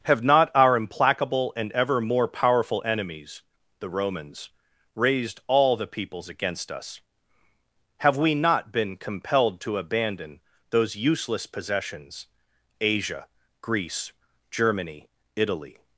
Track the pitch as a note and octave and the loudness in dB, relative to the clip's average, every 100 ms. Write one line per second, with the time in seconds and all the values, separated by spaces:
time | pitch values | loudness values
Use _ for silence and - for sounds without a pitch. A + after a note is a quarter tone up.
0 | - C3 B2 D3+ D#3+ C#3 C3 A#2+ A2 - | 2 2 6 6 6 6 6 4 -2 0
1 | C3+ C#3+ C3+ C3 B2+ A#2 G#2+ B2 B2+ B2+ | 0 2 -2 -2 -2 -4 -4 0 0 0
2 | A2+ B2 A#2 - B2 B2 A2+ G#2+ A2+ A2 | 0 0 0 2 4 4 2 -2 -2 -2
3 | F#2 D#2 D2+ - _ _ _ _ G2 F#2 | -4 -10 -14 -20 _ _ _ _ -6 -2
4 | G2+ F2 D2 C#2+ - _ _ _ _ A2 | -2 -4 -10 -16 -18 _ _ _ _ 0
5 | B2 C3+ A2+ - - C3+ C3+ A2+ G2 - | 2 2 -4 -10 2 4 4 2 -2 -6
6 | F#2+ F2 E2+ E2 F#2 E2+ - C#2 - - | -8 -8 -12 -6 -4 -4 -8 -10 -12 -18
7 | _ _ _ _ _ _ _ _ _ _ | _ _ _ _ _ _ _ _ _ _
8 | D3 C3+ D#3+ D3 E3 D3+ - A2+ G#2 F#2 | 2 4 0 2 2 0 0 -2 -2 -6
9 | - G2 - C#3+ A#2 F#2 - G2+ E2 A2+ | -8 -8 0 2 2 0 -4 -4 -2 -2
10 | A2 F#2 D#2 D2 _ _ _ A#2 A2 G#2+ | -2 -6 -12 -16 _ _ _ 2 2 0
11 | B2 D#3+ - G#2+ - G#2 F#2 G2+ - D#2 | 0 0 -2 -4 -4 -10 -2 -4 -4 -12
12 | C#2 - - _ _ _ _ _ G#2+ G#2+ | -14 -16 -18 _ _ _ _ _ 0 0
13 | F#2 D2 - _ _ _ - A2 F2 - | -2 -8 -12 _ _ _ -2 -2 -2 -8
14 | - _ _ _ _ - A2+ G2+ F2 D2+ | -10 _ _ _ _ 0 2 2 -6 -12
15 | - _ _ - G#2+ F2 C#2 - _ | -20 _ _ -2 -2 -2 -8 -18 _